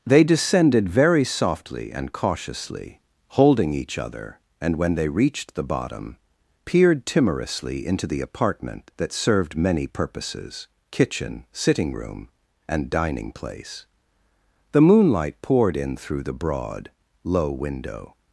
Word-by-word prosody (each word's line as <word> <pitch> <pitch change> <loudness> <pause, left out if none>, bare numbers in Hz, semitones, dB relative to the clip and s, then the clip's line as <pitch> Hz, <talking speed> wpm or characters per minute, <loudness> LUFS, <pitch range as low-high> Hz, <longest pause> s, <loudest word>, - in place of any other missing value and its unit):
They 140 +6 +8
descended 155 - +4
very 140 - +5
softly 125 - -4
and 65 0 -8
cautiously, 75 - -6 0.3
holding 130 - +5
each 70 -3 -6
other, - - -10 0.2
and 80 +1 -1
when 85 0 0
they 80 -2 -1
reached 70 - -1
the - - -4
bottom, 60 0 -7 0.5
peered 175 -7 +4
timorously 65 +2 -1
into 95 0 -3
the 75 -4 -4
apartment 65 - -5
that - - -5
served 80 -6 0
many 80 -4 0
purposes - - -8 0.2
kitchen, - - -2
sitting - - 0
room, - - -12 0.4
and 75 -4 -4
dining 80 -2 -3
place. - - -13 0.9
The 145 - +5
moonlight 160 - +6
poured 115 - +2
in 70 -2 -5
through 70 -2 -7
the 65 - -7
broad, 65 - -6 0.3
low 85 -4 -1
window. 70 -1 -9
85 Hz, 130 wpm, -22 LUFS, -, 0.9 s, They